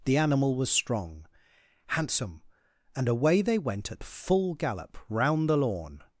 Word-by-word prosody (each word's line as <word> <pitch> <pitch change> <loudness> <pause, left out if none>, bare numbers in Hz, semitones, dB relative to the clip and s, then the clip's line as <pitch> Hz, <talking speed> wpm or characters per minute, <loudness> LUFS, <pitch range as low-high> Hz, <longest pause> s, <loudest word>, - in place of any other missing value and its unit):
The 135 0 +3
animal 140 -3 +2
was 130 -1 +3
strong 80 -9 0 0.6
handsome, 80 -3 +1 0.5
and 130 -2 -1
away 155 +11 +3
they 225 0 +1
went 100 - -5
at - - -13
full 185 -1 -1
gallop 130 - -6
round 150 +8 +1
the 155 - +4
lawn. 85 - -3
130 Hz, 145 wpm, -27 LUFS, 100-155 Hz, 0.6 s, the